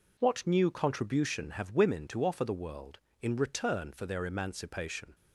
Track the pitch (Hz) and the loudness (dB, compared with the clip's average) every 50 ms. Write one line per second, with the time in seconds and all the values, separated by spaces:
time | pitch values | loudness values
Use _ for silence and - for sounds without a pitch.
0 | _ _ _ _ 240 254 247 - - 175 175 185 185 170 160 - - 143 131 - | _ _ _ _ 2 2 2 2 0 4 6 6 6 4 4 2 0 0 2 0
1 | 117 104 131 143 151 - - - 80 73 - 104 104 95 107 147 208 196 104 80 | -2 0 2 2 2 0 -2 -4 -6 -6 -6 -6 -6 -2 4 4 4 6 4 -2
2 | 76 71 - 110 139 180 - - 120 101 101 87 87 82 73 71 67 67 69 - | -4 -6 -2 0 0 0 0 0 -2 -2 -2 -4 -4 -6 -8 -10 -12 -14 -16 -20
3 | _ _ _ _ - 117 120 120 139 139 - - - 240 160 95 80 78 - - | _ _ _ _ -2 -2 2 2 0 0 0 -2 0 0 0 0 -2 -6 -8 -8
4 | 101 90 95 90 90 90 92 101 95 95 90 - - - - 95 82 80 - - | -6 -4 -2 -2 -2 -2 -2 -2 -4 -4 -6 -8 -10 -8 -6 -6 -6 -6 -6 -10
5 | - 71 69 _ _ _ | -10 -14 -20 _ _ _